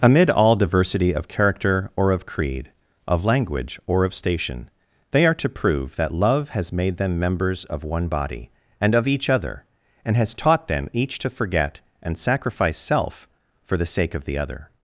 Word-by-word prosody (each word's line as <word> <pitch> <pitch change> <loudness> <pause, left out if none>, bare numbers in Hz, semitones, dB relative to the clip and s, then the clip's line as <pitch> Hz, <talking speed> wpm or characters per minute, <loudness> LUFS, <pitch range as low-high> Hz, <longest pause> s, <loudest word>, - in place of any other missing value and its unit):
Amid 145 +9 +8
all 110 +2 +6
diversity 95 -2 +2
of 85 +3 -5
character 95 -1 +1
or 95 0 +2
of 95 -1 0
creed, 65 -7 -5 0.4
of 85 0 +1
language 105 - -1
or 95 +1 +2
of 95 0 -1
station, 80 -9 -3 0.4
they 155 +4 +6
are 165 - +4
to - - -1
prove 70 -2 -2
that - - -1
love 125 - +1
has 90 - -4
made 90 0 -1
them 90 -3 -1
members 95 +1 -1
of - - -8
one 85 +2 -3
body, 75 -4 -5 0.3
and 105 +3 +3
of 120 +1 +3
each 140 0 +1
other, 130 -2 0 0.4
and 110 +1 0
has 115 -1 +1
taught 155 +7 +2
them 70 -2 -3
each 130 +2 -2
to 130 - -2
forget 90 - -2 0.2
and 80 -1 -5
sacrifice - - 0
self - - -1 0.3
for 95 - -2
the 85 - -1
sake 85 0 +1
of 70 -4 -6
the 70 +1 -4
other. 75 -1 -8
95 Hz, 185 wpm, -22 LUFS, 85-115 Hz, 0.4 s, Amid